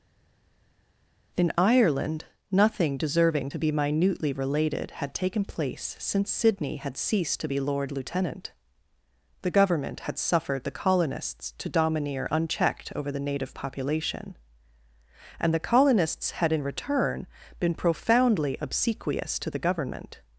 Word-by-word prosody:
In 175 -1 +3
Ireland 170 - +3 0.3
nothing 185 -8 +3
deserving 155 -2 +2
to 140 - -6
be 155 - +1
minutely 150 +1 +1
related 145 +3 -1
had 140 -2 -5
taken 185 +3 -1
place 150 -9 -4
since 200 0 0
Sidney 195 -10 +1
had 140 -2 -7
ceased 185 -2 0
to 155 - -4
be 140 0 -1
Lord 140 0 -2
Lieutenant. 165 +7 -4 0.9
The 180 - -1
government 185 -7 +3
had - - -6
suffered 155 -6 0
the - - -4
colonists 180 -6 -1
to - - -5
domineer 150 -4 0
unchecked 160 +1 0
over 145 -1 -3
the 140 - -4
native 140 -2 -4
population; 140 +3 -4 1.0
and 165 -1 +1
the 165 - 0
colonists 240 - +4
had 165 -2 0
in 155 -3 +1
return 275 - -1 0.3
been 170 -2 +1
profoundly 190 - +3
obsequious 230 -3 -1
to - - -5
the - - -4
government. 170 - -3
160 Hz, 130 wpm, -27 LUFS, 140-185 Hz, 1.0 s, colonists